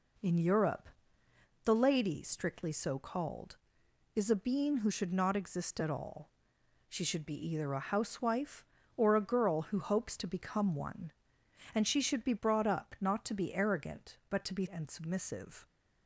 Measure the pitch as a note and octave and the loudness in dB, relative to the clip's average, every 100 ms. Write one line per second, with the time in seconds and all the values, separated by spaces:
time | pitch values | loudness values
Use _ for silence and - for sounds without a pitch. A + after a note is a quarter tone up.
0 | _ _ F#3+ E3+ E3+ G#3 F#3+ - - _ | _ _ 2 4 6 6 4 0 -10 _
1 | _ _ _ _ _ _ - A3 B3+ C4+ | _ _ _ _ _ _ 2 6 6 4
2 | G3 D3 - - F3 - E3 D#3 E3 C3+ | 2 -2 -6 -4 -4 -4 -6 -4 -4 -4
3 | - F#3 D#3+ - - - _ _ _ _ | -4 -4 -4 -6 -12 -18 _ _ _ _
4 | _ - G3+ G#3 B3 C4+ C#4+ C#4+ G#3 - | _ -4 2 0 2 0 2 2 0 0
5 | F#3 F#3 F#3 G3 F3+ F3+ F3 - D#3 C#3 | -2 0 2 0 -2 -6 -6 -4 -2 -2
6 | - - - _ _ _ _ _ _ - | -6 -12 -18 _ _ _ _ _ _ -6
7 | E3+ E3 D3 C#3+ E3 D#3+ D3 C3+ - G#3 | -4 -4 -6 -6 -4 -2 -2 -2 0 0
8 | A3+ - A#3 A#3 C#4+ - _ _ _ - | 0 -2 0 0 -4 -10 _ _ _ 2
9 | G#3+ G#3+ G3+ B3 G#3+ D#3 D#3 G3 - G#3 | 6 6 4 2 4 2 0 -4 2 0
10 | - - F#3 F3+ - G#3+ G3+ D3 - - | 0 -8 -6 -6 -4 0 2 0 -4 -8
11 | E3 _ _ _ _ _ - A3 G#3+ C#4+ | -12 _ _ _ _ _ -4 0 2 0
12 | B3+ C4 B3+ A3 A3 A3 G#3+ F#3 - - | 0 0 0 0 2 4 4 0 -2 -4
13 | F#3+ G#3 - G3 E3+ F3 G#3 F3+ - - | 0 0 -2 -2 -2 0 2 0 -2 -12
14 | - - _ G3 - G3 F#3+ F3 D3+ - | -14 -20 _ -4 -2 -4 -4 -4 -8 -8
15 | D#3+ F#3 - G2 - - - _ _ _ | -4 -4 -4 -8 -10 -16 -20 _ _ _